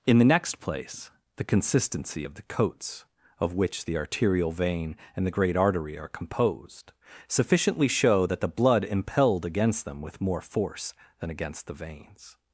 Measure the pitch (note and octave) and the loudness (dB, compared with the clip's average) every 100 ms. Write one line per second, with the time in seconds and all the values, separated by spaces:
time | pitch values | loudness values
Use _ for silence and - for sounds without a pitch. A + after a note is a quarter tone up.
0 | - A#2 A#2+ E3+ - - - D2 - - | 6 6 8 4 0 -8 -6 -6 -8 -14
1 | - _ _ - - G#2 - C#3 - E2+ | -18 _ _ -10 0 0 2 0 0 -6
2 | - D#2+ D2+ D2 - - G2 - - - | -8 -8 -10 -12 -8 -2 -2 -2 -14 -14
3 | _ _ _ _ F2 F2+ F#2 - - E2 | _ _ _ _ -2 0 -2 -2 -4 -4
4 | D2 - A2 F#2 E2 E2 F2+ E2+ D#2+ D#2 | -4 0 2 2 0 0 -2 -2 -6 -10
5 | - - F#2 G2 F#2 F2+ G2 F2+ D2+ D2+ | -12 -4 -2 0 0 4 2 2 -6 -10
6 | D#2 - E2+ - A#2 C2+ - - - _ | -12 -12 -8 0 0 0 -14 -20 -20 _
7 | _ - - - - F3 - - C#3 - | _ -20 -4 -2 2 2 2 0 0 4
8 | B2+ G2 F2+ F#2 F2 F#2+ B2+ A2+ F#2+ G2 | 4 4 2 0 -4 2 4 4 2 -4
9 | - - C3+ F#2 E2+ G2 A2+ G#2+ - C#2+ | -2 2 2 2 -2 0 0 0 -8 -10
10 | D#2 - F#2+ E2+ - A2 F#2+ - - - | -12 -6 -4 -4 -4 -4 -4 -6 -14 -14
11 | - _ E2 D2+ D#2 D2+ - D2 E2 D2 | -20 _ -10 -8 -8 -10 -14 -12 -12 -14
12 | - - - _ _ | -20 -20 -20 _ _